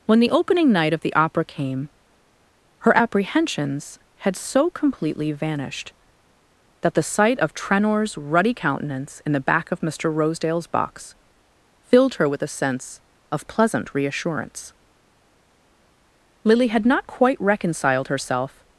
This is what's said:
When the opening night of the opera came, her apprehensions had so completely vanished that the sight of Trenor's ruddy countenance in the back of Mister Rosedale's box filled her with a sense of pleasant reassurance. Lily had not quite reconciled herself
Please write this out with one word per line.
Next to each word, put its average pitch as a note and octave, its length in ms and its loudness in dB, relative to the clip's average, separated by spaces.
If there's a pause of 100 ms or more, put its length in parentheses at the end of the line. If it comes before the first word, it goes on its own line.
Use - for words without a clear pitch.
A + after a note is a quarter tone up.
When A3 140 6
the A#3 120 4
opening E4 400 4
night D#3+ 220 2
of D#3+ 80 -4
the - 120 -2
opera D#3+ 320 2
came, C3+ 440 -6 (880)
her - 180 4
apprehensions F#3+ 1000 -2 (180)
had F#3+ 180 -2
so - 340 0
completely D3+ 600 -2
vanished D3 640 -6 (880)
that E3+ 140 -2
the D#3+ 80 2
sight A3 360 2
of D#3 140 0
Trenor's G#3+ 640 0
ruddy E3 360 0
countenance C#3+ 720 -4
in D3+ 80 0
the C#3+ 60 0
back D#3+ 320 0
of - 120 -6
Mister D#3+ 280 -4
Rosedale's D#3+ 560 -2
box - 480 -6 (680)
filled B3+ 320 4
her D#3 120 0
with C#3+ 140 -2
a D3+ 60 -4
sense - 540 -6 (300)
of - 160 -6
pleasant - 460 0
reassurance. - 800 -6 (1700)
Lily A#3 240 4
had A3 180 0
not C#4+ 220 2
quite B3+ 340 2
reconciled D#3 680 0
herself C3 560 -4 (140)